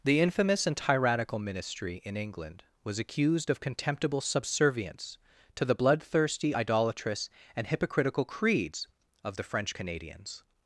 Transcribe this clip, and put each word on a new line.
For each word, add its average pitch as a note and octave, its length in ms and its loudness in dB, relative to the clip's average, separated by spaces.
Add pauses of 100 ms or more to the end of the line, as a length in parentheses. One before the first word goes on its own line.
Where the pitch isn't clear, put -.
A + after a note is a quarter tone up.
The C#3+ 160 4
'infamous G3 460 2
and D#3 100 0
tyrannical A#2+ 640 2
ministry' F#2 640 -6
in G2+ 140 -6
England F2+ 460 -8 (200)
was G#2 140 -4
accused D3 540 0
of C3 80 0
'contemptible C#3+ 640 -2
subservience' - 1000 0 (340)
to - 100 -2
the B2 120 4
'bloodthirsty, D3+ 800 2
idolatrous, A2+ 760 0 (280)
and A#2 100 -4
hypocritical C#3 580 0
creeds' - 640 0 (380)
of G#2 100 -6
the G#2 80 -6
French - 320 -2
Canadians. E2+ 680 -8 (220)